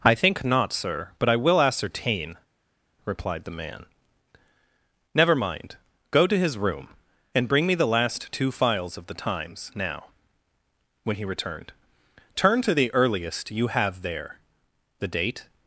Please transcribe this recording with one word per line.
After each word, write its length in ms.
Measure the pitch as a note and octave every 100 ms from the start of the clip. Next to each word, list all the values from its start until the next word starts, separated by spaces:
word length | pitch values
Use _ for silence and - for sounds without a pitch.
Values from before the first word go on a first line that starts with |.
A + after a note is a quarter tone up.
"I 120 | A2+
think 280 | A#2 F#3+ G3
not, 300 | B2+ C3 G2+
sir, 360 | - F#2+ D#2 F2 _
but 100 | A#2
I 60 |
will 260 | A#2 C#3 F3+
ascertain," 760 | C#3 - G2 - B2 G#2 D#2 - _ _ _ _ _ _ -
replied 380 | F#2+ F#2+ E2
the 120 | F2 E2
man. 300 | D#2 A1+ - _ _ _ _ _ _ _ _ _ _ _ _
"Never 200 | D3+ E3
mind. 420 | D3 G2 D#2 - - _ _ _
Go 160 | C#3+ F3+
to 100 | G3
his 220 | F3 A#2
room 360 | G2+ C#2+ D2+ - _ _ _
and 160 | B2+ A#2+
bring 160 | C#3
me 100 | F3
the 120 | F3 C3
last 440 | A2+ A#2+ - -
two 200 | - C3+
files 460 | - B2 G#2 F2+ -
of 100 | E2+
The 80 |
Times. 560 | F#2 - F2+ D#2 F2 -
Now" 340 | G#2 F#2 C#2+ - _ _ _ _ _ _ _ _ _
when 120 | - G#2
he 80 |
returned 480 | G2 F#2 - D#2 - - _ _ _ _ _
"turn 260 | - F#3+ A#3+
to 140 | A#3
the 180 | D3+ B2
earliest 560 | B2+ B2+ G2+ E2+ - -
you 200 | G#2+ A#2
have 340 | B2+ G2+ F#2
there. 380 | F2+ D#2+ C#2+ - _ _ _ _ _ _
The 80 | G2
date?" 420 | E2+ F2 - - _